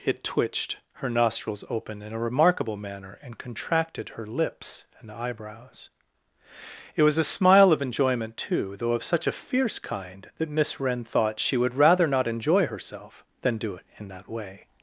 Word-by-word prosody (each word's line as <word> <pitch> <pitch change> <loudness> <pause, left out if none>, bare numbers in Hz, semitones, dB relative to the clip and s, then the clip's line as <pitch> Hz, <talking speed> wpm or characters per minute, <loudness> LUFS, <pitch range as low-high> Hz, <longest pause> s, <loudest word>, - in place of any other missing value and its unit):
It - - -2
twitched - - -1 0.2
her 135 - -5
nostrils 115 -3 0
open 110 -2 -6
in 105 +1 -11
a 115 - -6
remarkable 120 0 +2
manner, 100 -1 -11
and 120 -5 -14
contracted 160 +7 -3
her 115 - -10
lips 135 +10 -4
and 110 -2 -16
eyebrows. 115 +1 -9 1.0
It 155 - +4
was 150 +1 +4
a - - +4
smile 190 +2 +7
of 155 -3 +3
enjoyment 125 -3 -1
too, 100 -2 -3
though 120 +2 -1
of 120 - -2
such 170 -3 +1
a - - -1
fierce 255 -3 +1
kind 95 0 -8
that 160 -1 -2
Miss 150 0 0
Wren 125 -3 -2
thought 110 -1 -1
she 130 - +3
would 125 0 0
rather 165 +5 +6
not 130 -3 +1
enjoy 150 - +2
herself - - -7 0.2
than 120 -3 0
do 110 -4 -5
it 90 - -13
in 105 - -12
that 95 -1 -15
way. 105 -4 -9
120 Hz, 180 wpm, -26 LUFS, 110-150 Hz, 1.0 s, smile